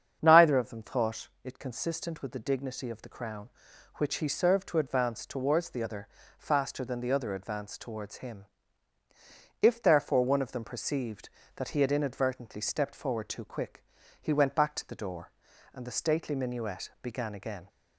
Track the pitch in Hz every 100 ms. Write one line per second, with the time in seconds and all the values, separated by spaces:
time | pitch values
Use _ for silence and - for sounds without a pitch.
0 | _ _ 160 165 165 135 117 117 - 131
1 | 113 117 - _ 131 - 131 - 165 160
2 | - 156 131 120 123 135 135 - 123 110
3 | - - 113 107 104 _ - - - -
4 | - - 147 - 175 190 - 165 135 131
5 | 123 113 - 135 131 156 170 123 110 107
6 | 104 - - _ - 147 135 - 123 123
7 | 123 135 123 95 - 104 104 - - 107
8 | 104 - 127 104 98 _ _ _ _ _
9 | _ _ - - - _ 226 226 185 151
10 | - 135 123 139 131 120 113 117 - 143
11 | 120 107 - _ - - 131 147 135 147
12 | 143 123 131 120 151 107 - - 139 -
13 | 139 117 107 - 110 - 127 - _ _
14 | - - - 147 139 - 151 - - 117
15 | 98 87 85 _ _ - - 135 120 -
16 | - 160 - 139 127 123 110 92 - _
17 | 127 120 113 104 113 98 87 _ _